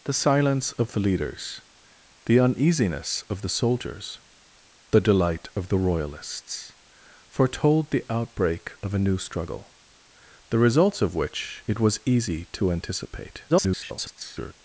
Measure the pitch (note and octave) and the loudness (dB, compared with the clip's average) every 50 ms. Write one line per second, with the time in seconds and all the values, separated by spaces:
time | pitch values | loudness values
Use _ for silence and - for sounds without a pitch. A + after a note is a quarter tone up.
0 | _ - C3+ - - D3 C#3 C#3+ C#3+ C#3 C#3 C3+ C3 - - - A#2+ - - A2 | _ -4 -4 0 2 2 4 4 4 2 2 0 -2 -4 -2 -2 -2 0 0 0
1 | G2 G2+ F#2 E2 D2+ C2+ - - - - - - - _ _ - _ _ _ _ | 2 2 2 2 0 -4 -6 -10 -12 -12 -12 -14 -18 _ _ -20 _ _ _ _
2 | _ _ _ _ _ - A2+ B2 B2 B2+ B2+ - C3+ E3+ E3+ D3+ A#2 F2+ D2+ C#2+ | _ _ _ _ _ 2 4 4 4 4 2 2 2 2 2 2 0 0 -2 -4
3 | - - - - - _ G2+ F#2+ G#2 - - - - A#2 B2 B2 - - - - | -6 -8 -8 -8 -6 _ -8 -6 -6 -6 -4 0 0 0 0 -2 -4 -10 -10 -10
4 | - - - - _ _ _ _ _ _ _ _ _ _ _ _ _ _ - G#2+ | -14 -16 -16 -18 _ _ _ _ _ _ _ _ _ _ _ _ _ _ 4 4
5 | F#2+ G#2+ G2+ F#2+ F2 F2 E2+ E2 - - _ G2+ F2+ F2+ G2 F#2+ F#2+ F#2 F2 E2 | 6 6 4 4 4 2 0 -4 -8 -8 _ -8 -2 0 0 2 2 2 2 0
6 | D2+ D2 D2 D2 - - - - - - - - - - - _ _ _ _ - | -2 -4 -8 -12 -12 -12 -14 -14 -12 -12 -14 -14 -14 -18 -20 _ _ _ _ -20
7 | - - - - - _ - - C3 B2+ - - - D3 D3+ D#3 D3+ - - B2+ | -20 -20 -20 -20 -20 _ 0 0 0 0 2 2 2 4 4 4 2 0 -2 -2
8 | - - A2 A#2 A#2+ - _ - F#2+ E2 E2+ E2+ _ - - - - G2 G2+ G2 | -2 -2 -4 -4 -4 -4 _ 0 2 2 2 -2 _ -14 -12 -8 -6 -2 0 2
9 | G2 G2 F#2+ F#2 - - - F2 E2+ E2+ A1 - G#2 - _ _ _ _ _ _ | 2 2 2 0 -2 -6 -6 -6 -6 -6 -8 -10 -10 -18 _ _ _ _ _ _
10 | _ _ _ - - - - - _ _ - A2+ A#2 A#2+ A2+ D3 F3+ G3+ - - | _ _ _ -20 -20 -20 -20 -20 _ _ 2 4 4 6 6 4 4 4 2 0
11 | A2 E2+ F2 E2 D2 D2+ - - - - - - - - G#2+ G#2 A2+ G#2+ G2+ - | -2 0 0 -2 -2 -2 -4 -8 -10 -10 -12 -10 -4 -4 0 2 2 2 2 2
12 | - B2+ B2 A#2+ A2+ G#2 E2+ D#2 F2 - - - G#2 F2+ F2 E2+ - - - - | 0 0 2 2 0 -2 -4 -6 -6 -10 -4 0 0 0 0 0 -4 -6 -8 -8
13 | - - - - - - - - - - D#3+ F#3 - F#2+ F2+ - - - - - | -8 -10 -10 -12 -12 -12 -16 -18 -2 2 2 2 4 2 -2 -2 -6 -12 -12 -12
14 | - - - - - - - - A1+ - - _ | -12 -12 -14 -16 -18 -14 -10 -10 -12 -12 -12 _